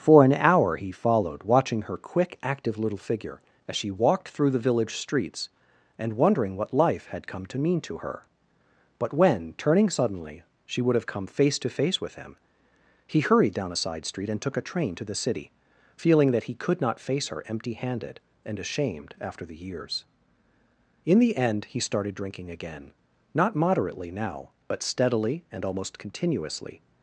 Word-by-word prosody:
For 155 -2 +11
an 135 +1 +7
hour 175 +4 +5
he 95 -1 -8
followed, 110 +3 +1
watching 120 0 +3
her - - -9
quick, 175 +1 0
active 130 -5 -3
little 110 -2 -2
figure - - -6 0.3
as - - -7
she 100 - -2
walked 185 - +2
through 145 -1 +2
the 130 -3 -1
village 115 -3 +2
streets, - - -3 0.5
and 110 0 -5
wondering 140 - +3
what 105 - -5
life - - +2
had - - -10
come 95 0 -9
to 130 +7 -7
mean 165 +3 +1
to - - -9
her, - - -9 0.7
but - - -3
when, 140 - +4
turning 190 +7 +5
suddenly, 90 - -3 0.2
she 125 - -3
would 125 0 +3
have 115 - +1
come 100 -2 -6
face 140 +6 +2
to 125 - -3
face 145 +10 0
with - - -8
him, - - -16 0.7
he 155 - +2
hurried 220 +7 +5
down 95 -3 -4
a 85 - -5
side 80 -3 -2
street 95 +9 -5
and 105 -1 -3
took 140 -2 -4
a 125 - -1
train 150 - -3
to - - -9
the - - -7
city - - -3 0.5
feeling 155 -5 +6
that 115 -3 +1
he 125 - -8
could 180 +9 -2
not - - -1
face 135 +1 -2
her - - -8
empty 115 +2 -5
handed 125 0 -7 0.2
and 105 -3 -7
ashamed 95 - -4
after 90 - -9
the 80 -2 -15
years. 90 +1 -7 1.0
In 180 +7 +7
the 235 -3 +5
end 110 -4 0
he 125 - -7
started 100 -3 -2
drinking 95 -3 -9
again, 75 -4 -12 0.4
not - - +3
moderately 150 - 0
now, 105 -2 -7 0.2
but - - -4
steadily 125 +6 0
and - - -8
almost 95 0 -5
continuously. 105 - -5
115 Hz, 185 wpm, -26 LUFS, 95-145 Hz, 1.0 s, For